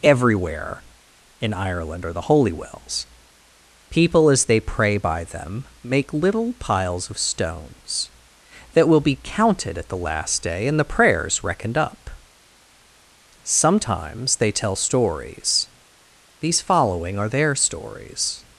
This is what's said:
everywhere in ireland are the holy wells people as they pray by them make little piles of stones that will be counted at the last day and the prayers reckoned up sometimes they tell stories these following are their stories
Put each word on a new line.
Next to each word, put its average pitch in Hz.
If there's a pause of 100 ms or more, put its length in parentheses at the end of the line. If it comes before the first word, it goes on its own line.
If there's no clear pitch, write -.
everywhere 110 (560)
in 110
ireland 87
are 82
the 85
holy 143
wells - (880)
people 165
as 135
they 113
pray 104
by 85
them 92 (160)
make 131
little 214
piles 92
of -
stones - (640)
that 160
will 156
be 143
counted 208
at 85
the 95
last 78
day 90
and 151
the 143
prayers 90
reckoned 110
up - (1300)
sometimes 113
they 107
tell 98
stories - (720)
these 160
following 101
are 104
their 139
stories - (120)